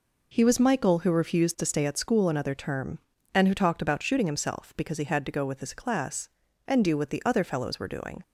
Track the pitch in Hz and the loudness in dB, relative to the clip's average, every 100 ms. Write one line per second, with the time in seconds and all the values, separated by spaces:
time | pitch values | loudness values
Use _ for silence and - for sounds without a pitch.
0 | _ _ _ - 233 247 254 269 196 170 | _ _ _ 4 4 6 4 4 4 4
1 | 180 165 165 170 170 - 160 160 143 - | 4 2 2 2 0 0 -2 0 -2 -4
2 | - 226 180 151 143 135 - 135 131 165 | 0 2 2 0 -2 -6 -4 -4 -6 -10
3 | _ _ _ 190 190 196 185 165 156 143 | _ _ _ 2 4 4 2 2 -2 -2
4 | - 269 180 147 143 - - - 151 160 | 0 0 0 -2 -4 -6 -10 -8 -6 -4
5 | 143 147 139 151 139 135 131 - - 202 | -2 -2 -2 -4 -4 -6 -10 -10 -4 -4
6 | 131 - - _ _ _ - 262 180 147 | -4 -8 -12 _ _ _ -2 2 2 0
7 | 147 - 233 220 175 131 123 - 95 - | -2 -2 0 0 0 -4 -4 -6 -8 -8
8 | - - - | -10 -12 -16